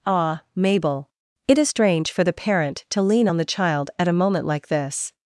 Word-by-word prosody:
"Ah, 165 -5 0
Mabel! 165 -8 0 0.4
it 270 +2 +6
is 300 -1 +4
strange 190 - +2
for 180 - +1
the 175 - +1
parent 170 -7 -2
to 200 - 0
lean 215 +3 +3
on 175 -5 +1
the 165 - -1
child 155 -7 -1
at 175 0 +1
a - - +3
moment 180 -1 +1
like 150 -1 -4
this!" 145 -3 -3
175 Hz, 205 wpm, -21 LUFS, 155-195 Hz, 0.4 s, it